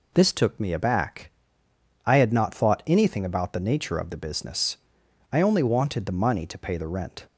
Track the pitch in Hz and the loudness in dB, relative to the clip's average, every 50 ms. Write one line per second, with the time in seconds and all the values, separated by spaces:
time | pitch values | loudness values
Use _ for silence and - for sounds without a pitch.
0 | _ _ _ - 185 180 - - 120 104 - - 110 92 85 80 95 120 123 101 | _ _ _ 4 4 4 4 0 0 0 0 -2 -4 -2 -2 0 0 0 2 0
1 | 80 - _ - - - _ _ _ _ _ _ _ _ _ _ _ _ _ _ | 0 -2 _ -18 -20 -20 _ _ _ _ _ _ _ _ _ _ _ _ _ _
2 | _ 113 127 143 127 107 117 117 110 - - - 117 107 104 - - - 165 208 | _ 4 4 6 6 4 2 0 0 -2 -2 0 2 2 2 2 2 2 2 4
3 | 220 190 - 104 95 90 85 92 90 - - 90 92 110 131 151 - - 85 82 | 4 2 0 -2 -4 -2 -2 -4 -4 -2 -4 -4 -2 0 -2 -2 -2 -4 -4 -4
4 | 85 85 85 78 80 78 76 - - - - - - - - _ _ _ _ _ | -4 -6 -8 -8 -8 -8 -8 -8 -8 -8 -6 -6 -6 -6 -6 _ _ _ _ _
5 | _ _ _ _ _ _ - 240 254 214 220 185 139 113 117 123 139 147 - 120 | _ _ _ _ _ _ 0 2 2 4 2 2 2 2 2 0 0 0 -4 -4
6 | 95 101 92 90 104 123 117 92 78 - - - - - 90 82 80 80 87 95 | -4 -4 -2 0 0 0 0 -2 -4 -8 -12 -12 -6 -6 -4 -4 -4 -6 -6 -6
7 | 90 - _ - - _ _ | -6 -8 _ -16 -20 _ _